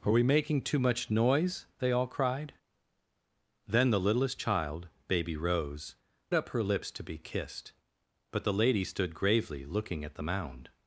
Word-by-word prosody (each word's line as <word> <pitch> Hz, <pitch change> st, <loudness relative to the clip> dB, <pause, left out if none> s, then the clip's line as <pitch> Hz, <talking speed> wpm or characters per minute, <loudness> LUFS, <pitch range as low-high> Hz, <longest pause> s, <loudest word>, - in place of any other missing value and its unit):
"Are 105 Hz, -, +3 dB
we 120 Hz, +2 st, +6 dB
making 150 Hz, +2 st, +3 dB
too 145 Hz, -, +1 dB
much 125 Hz, -3 st, +1 dB
noise?' 135 Hz, +11 st, +2 dB
they 125 Hz, -1 st, +2 dB
all 125 Hz, +1 st, +2 dB
cried. 135 Hz, +3 st, -2 dB, 1.1 s
Then 120 Hz, +4 st, +4 dB
the 100 Hz, -, +4 dB
littlest 120 Hz, +8 st, +1 dB
child, 85 Hz, -5 st, -1 dB, 0.2 s
Baby 85 Hz, -3 st, 0 dB
Rose, 75 Hz, -3 st, -2 dB, 0.4 s
up -, -, +2 dB
her -, -, 0 dB
lips -, -, -1 dB
to -, -, -9 dB
be 80 Hz, -, -8 dB
kissed, 80 Hz, -, -7 dB, 0.6 s
but -, -, -2 dB
the 100 Hz, -, +1 dB
lady 110 Hz, 0 st, +3 dB
stood 90 Hz, -4 st, -3 dB
gravely 95 Hz, -8 st, +1 dB
looking 90 Hz, -2 st, -4 dB
at 75 Hz, 0 st, -11 dB
the -, -, -7 dB
mound. 75 Hz, -6 st, -5 dB
105 Hz, 165 wpm, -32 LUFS, 80-125 Hz, 1.1 s, we